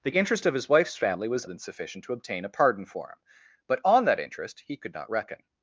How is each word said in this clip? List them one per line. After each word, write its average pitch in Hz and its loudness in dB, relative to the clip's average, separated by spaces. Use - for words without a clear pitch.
The 135 -2
interest 196 0
of 165 4
his 131 -4
wife's 156 4
family 98 0
was 120 -2
than 92 -12
sufficient 90 -12
to 123 -6
obtain 98 -8
a 101 -8
pardon 110 2
for - -12
him. - -20
But 131 0
on 226 6
that 101 4
interest - -10
he 143 -8
could - -12
not 76 -10
reckon. 113 -4